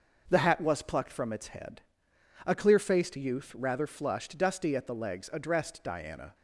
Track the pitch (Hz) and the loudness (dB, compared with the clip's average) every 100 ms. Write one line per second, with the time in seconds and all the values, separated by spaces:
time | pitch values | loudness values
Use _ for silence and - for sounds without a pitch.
0 | _ _ - 170 165 156 156 147 - 151 | _ _ 2 4 6 4 2 0 0 -2
1 | - - 117 107 - - - - _ _ | -2 -4 -4 -4 -8 -12 -14 -16 _ _
2 | _ _ _ - - 180 202 202 - 185 | _ _ _ -10 -2 4 8 6 6 2
3 | 170 139 131 127 - 113 131 127 151 - | 2 -4 -2 -4 -6 -4 -2 -2 -4 -4
4 | 139 104 - 147 185 185 165 131 - 117 | -4 -4 -6 0 0 0 -2 -2 -4 -6
5 | 113 92 - - 151 170 - - - 87 | -4 -6 -6 -8 -2 -2 -2 -10 -8 -8
6 | 78 80 95 _ | -8 -12 -14 _